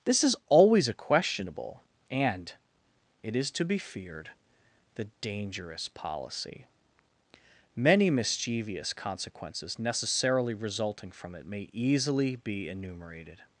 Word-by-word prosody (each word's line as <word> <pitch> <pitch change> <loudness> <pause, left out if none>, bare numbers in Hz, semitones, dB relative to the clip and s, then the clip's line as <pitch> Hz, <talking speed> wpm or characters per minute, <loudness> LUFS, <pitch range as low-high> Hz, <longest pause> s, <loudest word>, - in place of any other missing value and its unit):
This 255 +4 +5
is 275 -4 +5
always 200 - +9
a 115 - -2
questionable, - - -1 0.3
and, 125 -10 -1 0.7
it 110 +1 -7
is 135 +2 0
to 170 - -2
be 200 +3 0
feared, 90 - -12 0.7
the 110 - -7
dangerous 100 -6 -7
policy. - - -8 1.1
Many 185 - +6
mischievous 115 - -1
consequences - - -8
necessarily 120 +1 +1
resulting 105 -2 -5
from 90 -1 -15
it - - -16
may 100 -1 -10
easily 135 +1 +1
be 100 -3 -6
enumerated. 85 -4 -13
115 Hz, 110 wpm, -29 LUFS, 95-135 Hz, 1.1 s, always